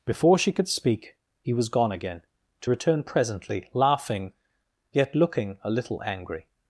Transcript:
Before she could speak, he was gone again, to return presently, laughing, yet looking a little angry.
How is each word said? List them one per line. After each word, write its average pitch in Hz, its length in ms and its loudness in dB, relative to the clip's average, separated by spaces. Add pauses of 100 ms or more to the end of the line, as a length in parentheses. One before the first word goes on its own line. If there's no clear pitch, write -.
Before 175 320 4
she 185 140 0
could 185 160 -2
speak, - 480 -2 (260)
he 127 120 -4
was 117 160 0
gone 104 240 2
again, 87 300 -8 (380)
to 123 100 -2
return 147 360 2
presently, 110 680 -2
laughing, 127 580 0 (600)
yet 139 240 2
looking 135 480 0
a 104 60 -2
little 113 340 -4
angry. 90 420 -8 (240)